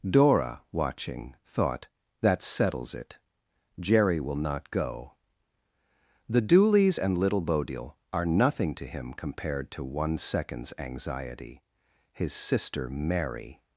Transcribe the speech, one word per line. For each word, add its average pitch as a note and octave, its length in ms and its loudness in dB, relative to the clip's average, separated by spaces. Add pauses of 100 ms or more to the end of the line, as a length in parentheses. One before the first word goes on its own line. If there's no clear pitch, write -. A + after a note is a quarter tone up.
Dora, F#2 540 4 (100)
watching, C2 640 -4 (100)
thought, C#2 420 -2 (340)
"That F#2+ 200 4
settles C#2 540 -2
it. - 240 -14 (600)
Jerry F#2+ 400 4
will C#2+ 160 -4
not D2 360 -4
go. B1 420 -4 (1120)
The A#2 140 4
Dooleys G3 560 6
and F#2+ 220 2
Little G2 240 2
Bodil C#2+ 560 -2 (160)
are E2+ 140 -2
nothing F2+ 500 2
to - 100 -10
him C2 280 -10
compared C#2+ 580 -6
to D2 120 -8
one D2+ 340 -2
second's C2 600 -6
anxiety C2 840 -8 (500)
his E2 220 -4
Sister - 560 -2
Mary." C#2 720 -4 (140)